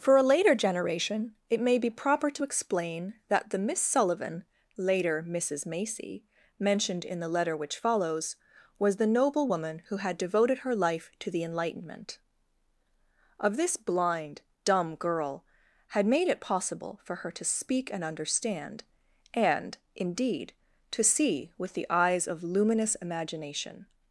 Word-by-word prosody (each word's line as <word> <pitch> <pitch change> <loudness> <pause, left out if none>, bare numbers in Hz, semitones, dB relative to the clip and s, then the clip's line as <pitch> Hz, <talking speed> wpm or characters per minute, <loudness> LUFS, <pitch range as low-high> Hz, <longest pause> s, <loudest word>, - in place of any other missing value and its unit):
For 270 -1 +8
a 270 - +7
later 290 +5 +7
generation 205 +2 0
it 230 0 +1
may 245 0 +5
be 240 -1 0
proper 290 +5 +1
to 285 0 -5
explain 180 -6 -2
that 205 +1 +1
the 200 - -1
Miss 275 - 0
Sullivan, 180 -6 +1 0.3
later 185 -4 +1
Missus 170 -4 -3
Macy, 210 +6 -6 0.3
mentioned 200 -3 +1
in 180 -1 -7
the 165 - -5
letter 170 -1 0
which 150 -2 -5
follows, 175 -9 0 0.4
was 205 -1 +3
the 220 +1 +3
noble 280 +2 +3
woman 160 -5 -3
who 200 - -4
had 185 -3 -4
devoted 220 +8 +3
her 255 -3 -2
life 165 -4 0
to 205 - -5
the 170 -2 -2
enlightenment 170 +5 -6 1.2
of 205 +1 +1
this 355 +3 +2
blind, 175 -7 -2 0.2
dumb 180 -5 +2
girl 160 -5 -3 0.4
had 205 -1 +2
made 285 - +4
it - - +1
possible - - -3
for - - -7
her - - -8
to - - -11
speak 260 -1 0
and 190 -5 -5
understand, 160 - -2 0.5
and, - - +1 0.2
indeed, 195 +7 -3 0.4
to 225 - 0
see 220 - +4
with 185 0 -7
the - - -5
eyes 175 +1 +4
of 175 -1 -6
luminous 215 +5 +2
imagination. 165 +2 -7
190 Hz, 150 wpm, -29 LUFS, 170-230 Hz, 1.2 s, For